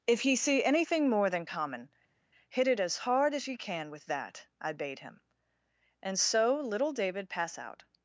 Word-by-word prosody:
'If 235 +1 +3
ye 270 -1 +6
see 270 +2 +3
anything 315 -1 +3
more 205 -4 +3
than 175 -2 -3
common, 145 -7 -6 0.6
hit 255 +1 +1
it 255 -3 +3
as 180 -3 0
hard 270 +5 +2
as 280 -3 -3
ye 260 -2 -6
can 170 -9 -6
with 150 0 -16
that,' - - -6
I 155 - -4
bade 140 -2 -7
him. - - -17 0.8
And 190 0 -3
so 230 +8 +4
little 280 +3 -1
David 195 -4 -3
pass 170 -1 -4
out. - - -13
220 Hz, 185 wpm, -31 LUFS, 170-265 Hz, 0.8 s, ye